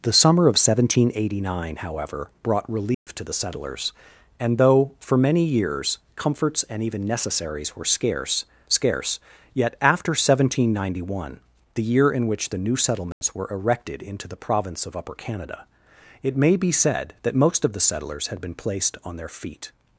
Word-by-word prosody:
The 115 - -1
summer 160 +4 +8
of 120 -9 +4
seventeen 120 +1 +5
eighty 105 -2 -3
nine, 85 -4 -5
however, - - -8
brought 105 -3 -1
relief 110 +2 -4
to - - -9
the - - -4
settlers, 65 - -5 0.5
and 120 -1 0
though, 135 +2 +6
for 135 - -1
many 145 +6 +4
years, 120 -10 -1 0.2
comforts 150 +1 -1
and 110 -2 -8
even 110 -3 -4
necessaries 85 -9 -3
were - - -11
scarce - - +1 0.2
scarce, - - +1 0.3
yet 120 -2 -1
after 160 +4 +3
seventeen 130 -5 +3
ninety 95 -2 -4
one, 80 -9 -9 0.3
the 115 - -2
year 130 +6 +4
in 125 -3 -1
which 105 -2 -2
the 105 - -7
new 110 +7 -2
settlements 95 -9 -1
were 95 +1 -7
erected 115 +5 -3
into 100 +1 -11
the - - -14
province 95 -6 -3
of - - -13
Upper - - -9
Canada, - - -10 0.6
it 135 0 -2
may 150 +7 +5
be 185 -2 0
said 150 -3 +2
that 120 - -2
most 160 +6 +4
of 105 - -3
the 100 - -8
settlers 75 -4 +1
had - - -9
been 90 -2 -9
placed 95 -1 -2
on 85 -1 -11
their 80 - -10
feet. - - -12
115 Hz, 175 wpm, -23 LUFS, 95-135 Hz, 0.6 s, summer